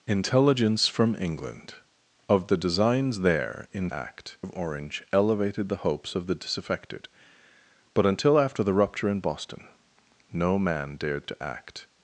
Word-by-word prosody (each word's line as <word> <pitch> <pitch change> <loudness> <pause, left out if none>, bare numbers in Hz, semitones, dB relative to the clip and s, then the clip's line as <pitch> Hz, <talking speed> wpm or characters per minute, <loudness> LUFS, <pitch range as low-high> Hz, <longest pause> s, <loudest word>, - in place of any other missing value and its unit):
Intelligence 115 +2 +4
from 115 -1 +2
England 80 -5 -8 0.5
of 100 -4 +3
the 100 - +3
designs 110 +8 +1
there 90 -3 0
in 90 -3 -5
act - - -10
of - - -10
Orange 75 -4 -7
elevated 100 0 +2
the 100 -2 -5
hopes - - -3
of 90 -2 -3
the 95 - -1
disaffected; - - -6 0.9
but 100 -1 +4
until 145 +10 +4
after 135 -6 +3
the 100 -1 +1
rupture 100 +1 +2
in 100 -1 -1
Boston, - - -7 0.6
no 90 +3 +1
man 75 -7 -2
dared 75 0 -5
to - - -9
act. - - -10
100 Hz, 145 wpm, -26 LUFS, 90-110 Hz, 0.9 s, Intelligence